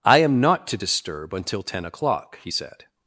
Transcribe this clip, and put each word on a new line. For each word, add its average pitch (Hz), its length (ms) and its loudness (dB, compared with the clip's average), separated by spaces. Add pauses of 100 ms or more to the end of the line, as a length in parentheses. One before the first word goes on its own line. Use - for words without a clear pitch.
"I 127 160 8
am 143 200 4
not 156 280 2
to - 100 -6
disturb 80 580 -8
until 95 300 -6
ten 90 220 -8
o'clock," 90 580 -6
he 87 80 -12
said. - 380 -10 (180)